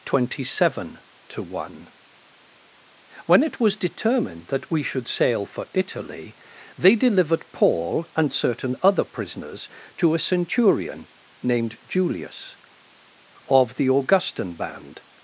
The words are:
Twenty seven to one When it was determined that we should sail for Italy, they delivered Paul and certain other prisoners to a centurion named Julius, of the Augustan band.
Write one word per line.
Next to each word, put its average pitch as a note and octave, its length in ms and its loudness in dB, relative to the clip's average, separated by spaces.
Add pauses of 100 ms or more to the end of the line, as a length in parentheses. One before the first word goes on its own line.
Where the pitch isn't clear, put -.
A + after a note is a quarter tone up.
Twenty B2+ 520 -2
seven G2+ 420 -2 (300)
to A#2 140 -8
one E2 480 -10 (1400)
When G3 160 8
it - 160 -4
was A3 180 2
determined D#3+ 680 -2
that C3+ 220 -4
we D#3 140 0
should B2 240 -4
sail A#2 380 0
for - 280 -8
Italy, G2+ 640 -6 (420)
they F#3 180 6
delivered F#3 560 2
Paul A#2 640 0
and D#3 180 2
certain B2+ 480 -2
other F3+ 240 2
prisoners F2+ 640 -10 (280)
to D#3+ 180 4
a D#3+ 40 0
centurion E3+ 880 0 (340)
named A#2+ 340 0 (100)
Julius, C3+ 680 -4 (920)
of C3 260 4
the C3 140 0
Augustan C3 680 0
band. D#2 480 -10 (200)